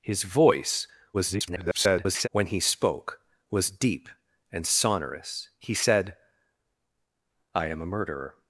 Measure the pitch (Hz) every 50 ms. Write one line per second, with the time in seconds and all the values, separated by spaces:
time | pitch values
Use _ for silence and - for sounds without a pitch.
0 | _ - 104 - - 95 95 139 160 131 - 69 - - - - - - - -
1 | - _ - 98 92 - 95 101 - - 90 92 90 92 - - - 101 95 87
2 | - 95 - - - - - 104 101 - 107 92 - - - - - 98 71 -
3 | - - - - _ _ _ _ _ _ - 98 90 - 98 - 135 123 87 67
4 | _ - - _ _ _ _ _ _ _ - 87 82 - - - - 113 104 92
5 | 73 65 - - - - - - - - _ _ - - 110 - - 123 110 101
6 | 92 98 90 _ _ _ _ _ _ _ _ _ _ _ _ _ _ _ _ _
7 | _ _ _ _ _ _ _ _ _ _ _ 90 80 80 80 80 82 87 98 107
8 | 98 82 76 69 67 69 - _ _